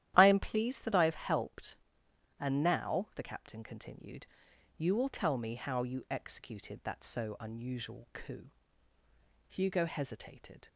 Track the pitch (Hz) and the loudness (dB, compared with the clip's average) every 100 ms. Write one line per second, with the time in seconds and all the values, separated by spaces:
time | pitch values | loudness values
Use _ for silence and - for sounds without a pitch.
0 | _ - 196 196 - 214 233 - - 202 | _ 8 10 8 2 0 0 -4 2 4
1 | 160 - - 151 107 - - - _ _ | 4 2 0 0 0 -8 -16 -16 _ _
2 | _ _ _ _ 143 139 165 139 113 139 | _ _ _ _ -2 2 2 2 0 -2
3 | 214 - - - - 110 110 113 - - | -2 -10 -8 -10 -10 -12 -10 -10 -10 -12
4 | - 131 - - - - _ - 165 214 | -12 -14 -16 -20 -20 -20 _ -2 0 2
5 | 262 - 175 131 113 117 - 127 123 127 | 0 0 0 2 -2 -4 -2 -2 0 -4
6 | - 135 - - - 107 - 107 - - | -4 -6 -2 -6 -4 -10 -8 -8 -6 -4
7 | - - 110 104 110 113 123 127 117 110 | -2 -2 -2 -6 -8 -6 -6 -4 -6 -10
8 | 117 - - 117 139 _ _ _ _ _ | -14 -12 -10 -10 -12 _ _ _ _ _
9 | _ _ _ _ _ - 190 185 165 - | _ _ _ _ _ 2 2 4 2 0
10 | 139 - - - - - - | -4 -4 -10 -14 -16 -16 -18